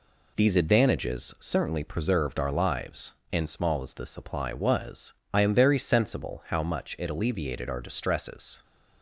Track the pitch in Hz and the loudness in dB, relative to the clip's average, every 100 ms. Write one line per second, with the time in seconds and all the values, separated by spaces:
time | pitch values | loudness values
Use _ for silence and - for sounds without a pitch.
0 | _ _ _ - 107 92 80 107 131 80 | _ _ _ 2 4 4 4 4 4 2
1 | 60 62 - - - - - 80 76 - | -2 -2 -2 -2 0 0 0 -2 -2 -4
2 | 78 90 71 69 69 73 92 65 50 - | 2 2 2 -2 -2 0 0 -2 -4 -6
3 | - _ _ 85 80 - 87 73 65 - | -6 _ _ -2 -2 0 0 0 -2 -4
4 | 62 - - 73 64 62 104 120 113 - | -8 -8 -6 -4 -4 -2 0 0 -2 -6
5 | - _ _ 101 101 107 135 143 - 120 | -6 _ _ 0 4 6 4 4 4 4
6 | 110 - - - - 85 80 80 - - | 2 -4 -6 -10 -4 -2 0 -2 -6 -6
7 | 90 80 117 107 71 62 60 62 - - | -4 -2 -2 -2 -6 -4 -4 -6 -4 -2
8 | 92 82 - - - - _ _ _ _ | 0 0 -2 -4 -6 -6 _ _ _ _